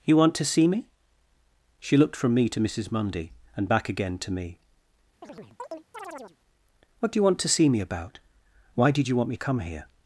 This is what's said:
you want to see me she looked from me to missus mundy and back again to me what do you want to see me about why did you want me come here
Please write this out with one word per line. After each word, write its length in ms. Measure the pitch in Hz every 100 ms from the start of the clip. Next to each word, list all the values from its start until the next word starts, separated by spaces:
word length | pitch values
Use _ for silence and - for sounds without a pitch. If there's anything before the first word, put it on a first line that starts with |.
you 140 | - 156
want 160 | 160
to 100 | -
see 220 | 147 - 165
me 200 | 202 - _ _ _ _ _ _ _ _ _
she 180 | - 139
looked 180 | 151
from 180 | - 127
me 160 | 120 113
to 100 | -
missus 320 | 107 - 101
mundy 420 | 113 104 90 80 - -
and 140 | - 98
back 180 | 113 -
again 300 | 98 95 90
to 120 | -
me 260 | 92 85 90 _ _ _ _ _ _ 339 226 110 _ 508 320 _ 440 381 302 214 _ _ _ _ _ _ _
what 120 | 220
do 80 | 214
you 40 |
want 160 | 196 180
to 80 | -
see 220 | - 151
me 100 | 117
about 400 | 92 85 82 - _ _ _ _ _
why 160 | - 127
did 160 | 143 127
you 80 |
want 140 | 123 117
me 80 | 117
come 220 | - 123
here 280 | 85 80 - _